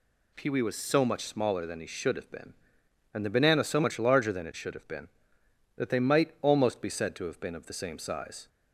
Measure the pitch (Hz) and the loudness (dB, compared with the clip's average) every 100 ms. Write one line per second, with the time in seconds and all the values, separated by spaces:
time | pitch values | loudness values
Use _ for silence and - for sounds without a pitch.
0 | _ _ _ - 151 135 110 - - 143 | _ _ _ -8 -2 0 0 -4 2 4
1 | 123 101 - 107 107 92 85 82 80 - | 4 0 -6 -2 0 0 -4 -8 -10 -4
2 | 135 82 - - - - _ _ _ _ | -2 -2 -8 -14 -14 -20 _ _ _ _
3 | _ 110 104 117 151 156 120 151 131 - | _ -6 0 4 4 4 2 0 0 0
4 | 117 135 110 92 80 - 92 - - 76 | 4 4 2 -4 -8 -10 -10 -10 -12 -12
5 | 85 _ _ _ _ _ _ - - 127 | -12 _ _ _ _ _ _ -8 -2 0
6 | 127 151 165 _ 143 147 123 - 101 - | 4 4 2 _ 4 6 4 2 -8 -2
7 | 101 - 90 78 95 82 - - 90 76 | -4 -2 -8 -6 -8 -8 -12 -8 -8 -8
8 | - 78 - - - _ _ | -8 -8 -8 -16 -20 _ _